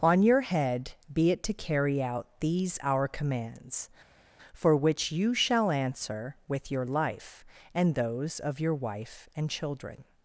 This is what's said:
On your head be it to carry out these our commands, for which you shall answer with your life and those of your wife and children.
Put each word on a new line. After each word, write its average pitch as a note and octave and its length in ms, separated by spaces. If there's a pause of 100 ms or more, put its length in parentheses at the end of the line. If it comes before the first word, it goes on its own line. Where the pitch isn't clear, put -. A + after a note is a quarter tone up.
On F3 200
your B3 180
head C3+ 520 (200)
be E3 160
it F3+ 140
to G#3+ 100
carry C#3+ 480
out B2 240 (140)
these F3 420
our C3+ 260
commands, B2+ 840 (640)
for D#3 220
which D3+ 360
you G3 220
shall A3+ 380
answer C3 640 (120)
with C#3 220
your C3 160
life C3 580 (300)
and F3 220
those B2 440
of C#3+ 220
your D#3+ 140
wife A2+ 600
and D#3 140
children. C#3+ 580 (180)